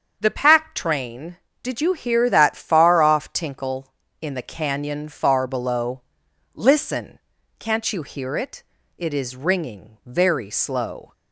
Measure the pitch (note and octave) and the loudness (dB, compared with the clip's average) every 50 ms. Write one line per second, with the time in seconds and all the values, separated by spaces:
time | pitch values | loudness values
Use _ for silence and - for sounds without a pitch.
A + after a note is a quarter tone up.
0 | _ _ _ _ G3 G#3+ - - - D4 D#4+ D4+ - - _ - - E3+ D#3 C#3 | _ _ _ _ -2 -2 -2 2 4 6 6 6 4 -4 _ -6 -2 -2 -2 -2
1 | B2+ A#2+ A#2 B2 D3 F3 F3 _ _ _ _ _ - B3 B3 - D4 F4+ F4+ - | -4 -8 -10 -10 -12 -12 -12 _ _ _ _ _ -8 -8 -4 -2 -2 -2 -2 -2
2 | - B3 A#3 A#3 A#3+ B3 G3+ E3 D3+ - - - - - E3 D#3+ E3 E3+ F3 E3+ | -2 0 0 2 2 4 6 4 4 4 2 -6 -2 2 6 6 6 6 6 6
3 | D#3 D3+ D#3 D3+ - - _ - E3+ C#3+ C3+ - C3+ C3 C3 C3 C3+ _ _ _ | 6 4 4 2 -2 -6 _ -6 -6 -6 -6 -6 -6 -6 -6 -6 -8 _ _ _
4 | _ _ _ _ - D3 C#3 B2+ - - - - D#3 C#3+ C#3 C#3+ D3 D3 D3 D3 | _ _ _ _ -8 -6 -6 -6 -8 -10 -8 -6 -4 -2 -2 -4 -4 -4 -6 -6
5 | D3+ D3+ - - - C#3+ C3+ C3 C3 B2+ C3+ B2+ B2 B2+ B2 B2 A#2+ A#2+ C3 C3 | -8 -10 -8 0 2 2 2 2 0 -2 -4 -4 -2 -2 -2 0 -2 -4 -6 -8
6 | _ _ _ _ _ _ _ _ _ _ _ - E3+ B3 D4+ D4+ - - D#3 B2 | _ _ _ _ _ _ _ _ _ _ _ 0 2 2 2 2 0 -6 -6 -6
7 | G#2 - - _ _ _ _ _ _ _ _ _ - A3 A3 A3+ A3 - - F#3 | -6 -10 -18 _ _ _ _ _ _ _ _ _ -4 -2 -2 -2 -2 -4 -6 -6
8 | - - - C#3+ C3 C3 C#3 F3+ B3+ - - - _ _ _ _ _ _ _ _ | -8 -8 -8 -8 -6 -4 -4 -4 -6 -6 -10 -20 _ _ _ _ _ _ _ _
9 | F3 D#3+ D3 C#3+ C3 B2 B2+ B2+ C3+ F3 F#3+ F#3 D#3+ B2+ G#2+ F#2+ E2 A2+ A2 _ | -6 -4 -2 -4 -4 -6 -10 -4 -2 -2 -2 -2 -4 -8 -10 -12 -18 -20 -20 _
10 | _ B2 B2 E3 F#3 F#3 E3 C3+ G#2 G2+ - - - - C3 B2+ A#2 G2 D#2+ A1+ | _ -4 0 2 2 2 2 0 -4 -6 -6 -6 -4 -2 -2 -2 -2 -2 -6 -10
11 | G1+ - _ _ _ _ | -14 -18 _ _ _ _